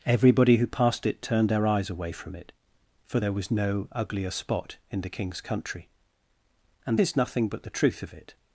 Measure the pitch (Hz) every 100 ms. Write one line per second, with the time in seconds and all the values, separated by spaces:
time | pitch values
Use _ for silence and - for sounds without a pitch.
0 | - 120 127 120 123 113 120 - 120 -
1 | 110 - - 113 107 107 107 104 92 87
2 | 85 80 82 85 - _ _ _ _ _
3 | _ 123 104 101 98 107 101 101 - 123
4 | 113 101 95 - - 101 - - _ 101
5 | 92 - 95 - - 107 - 90 - _
6 | _ _ _ _ _ _ _ _ - 117
7 | 185 - 147 127 110 - - - 139 -
8 | 92 82 - _ _